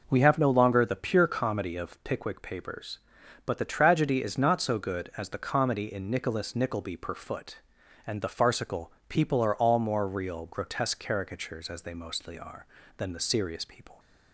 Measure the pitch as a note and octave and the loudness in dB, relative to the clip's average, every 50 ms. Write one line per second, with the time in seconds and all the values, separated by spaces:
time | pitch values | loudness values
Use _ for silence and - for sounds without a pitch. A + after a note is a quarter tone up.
0 | _ - C#3 B2 C3+ D3 D3+ D#3 D3+ C#3 B2+ B2+ B2 B2 B2 A#2+ A#2+ G#2 F#2+ - | _ 2 4 6 6 6 6 6 4 6 8 8 6 8 6 4 4 4 0 -6
1 | - - - F3+ F3 E3 - - B2 A2+ G#2 G#2 F#2+ F2+ E2+ F2 F2 - - _ | -4 2 4 4 4 4 0 -2 -2 -2 -2 -2 -4 -4 -4 -6 -8 -8 -12 _
2 | _ - C3+ - - A2 F#2+ - - - G2 F2 - - - - - - - - | _ -6 -6 -4 -4 -8 -8 -8 -10 -10 -10 -10 -8 -10 -12 -12 -12 -14 -16 -16
3 | _ _ _ - - - - - _ - A#2+ - A#2 - - - D3+ E3 F3+ D#3 | _ _ _ -20 -20 -20 -20 -10 _ -4 -2 -2 -4 -6 2 6 6 6 6 6
4 | D#3 C#3 C3+ C3 A#2 G#2 - - C3 D3+ F3+ F3 - - A#2+ G#2 - G2 F2+ F2 | 4 2 2 0 -2 -4 0 2 2 2 2 0 0 -2 -2 -2 -2 -2 -4 -4
5 | F2 - - - G#2 - - G2+ - - - C#3 C3+ B2+ A2+ G#2 G#2 G#2+ - G2+ | -6 -8 -10 -10 -8 -8 -8 -10 -8 -2 0 2 2 2 0 -2 -4 -6 -6 -8
6 | F#2+ G2 A#2+ B2+ - C3+ A2 A2 G2+ - - A#2 B2+ B2+ - G#2 F#2 - E2+ - | -4 -2 -2 -2 -2 -2 -2 -2 -6 -4 -2 -2 -2 0 -2 -6 -6 -6 -10 -8
7 | - - F#2 - - - G#2+ F#2+ - - - - _ _ _ _ _ _ - _ | -8 -8 -8 -8 -8 -8 -8 -8 -8 -16 -20 -20 _ _ _ _ _ _ -20 _
8 | _ - G#2+ G#2 G2 F#2 - - A#2+ A#2+ A#2 - A#2 - G2+ E2+ E2 - _ _ | _ -8 -6 -4 -6 -6 0 2 2 2 4 0 -4 -6 -6 -8 -8 -10 _ _
9 | _ _ - D#3+ D3+ - D3+ B2 A2+ G#2+ G#2 - A#2 A#2 A#2 A#2 A2+ G#2+ G#2+ G#2+ | _ _ 0 0 0 2 2 2 2 2 2 2 4 4 4 4 2 0 0 -2
10 | G2+ F#2+ F#2+ G2 F#2+ F#2 E2+ E2 E2 E2+ - - F#2 - - - A#2+ G#2+ - _ | -2 -2 -2 -4 -4 -4 -6 -8 -10 -8 -8 -8 -6 -6 -4 -4 -4 -4 -4 _
11 | - - A2+ G2+ F#2 - F2+ F2 - - E2 D#2+ E2 - E2+ E2 - F2 E2+ E2+ | -4 -4 -4 -4 -4 -6 -8 -10 -10 -10 -10 -12 -10 -10 -12 -10 -10 -12 -12 -10
12 | E2 E2 E2 - - E2+ E2+ E2 E2 D#2+ - - - _ - - - - _ - | -10 -10 -10 -10 -10 -10 -14 -12 -14 -14 -16 -18 -20 _ -20 -20 -20 -20 _ -8
13 | G#2+ F#2+ E2+ E2 - - - A2+ G2 E2 E2 - - - - - - - - _ | -8 -6 -4 -6 -4 -2 0 0 0 -2 -6 -10 -10 -12 -14 -20 -20 -20 -20 _
14 | _ _ _ _ _ _ | _ _ _ _ _ _